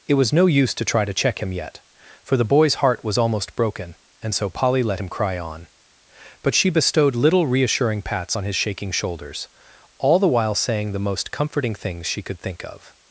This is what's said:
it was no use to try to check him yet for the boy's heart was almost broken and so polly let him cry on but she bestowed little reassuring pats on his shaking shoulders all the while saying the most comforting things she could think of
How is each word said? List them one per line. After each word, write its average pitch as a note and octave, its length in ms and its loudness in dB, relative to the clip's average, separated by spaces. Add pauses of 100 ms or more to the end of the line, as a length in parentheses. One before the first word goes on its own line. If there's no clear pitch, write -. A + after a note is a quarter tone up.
it C#3+ 80 4
was C3+ 180 2
no F3 140 6
use C#3 280 4
to A2+ 100 -4
try G#2+ 200 2
to G2 80 -6
check - 280 -2
him F#2+ 100 -4
yet F2 300 -8 (420)
for - 140 2
the A#2 80 2
boy's C#3+ 300 4
heart B2+ 280 2
was G#2+ 140 -2
almost A2+ 380 0
broken G2+ 400 -4 (260)
and A2 120 -4
so G2+ 160 -2
polly B2+ 340 0
let G#2 160 -2
him F#2 120 -6
cry F#2+ 300 -2
on E2 300 -10 (720)
but C#3+ 120 0
she - 160 2
bestowed D3 460 2
little D#3+ 300 4
reassuring A#2+ 560 0
pats G2 360 -4
on F#2+ 80 -4
his G2+ 120 -4
shaking G2 340 -4
shoulders D#2+ 580 -6 (500)
all D3 200 4
the F#3+ 100 4
while A2+ 260 2
saying G#2+ 380 -2
the G2 60 -4
most G2+ 320 -4
comforting C3 440 -2
things F2 320 -8
she - 160 -6
could - 180 -8
think F2+ 240 -8
of F2 300 -18 (160)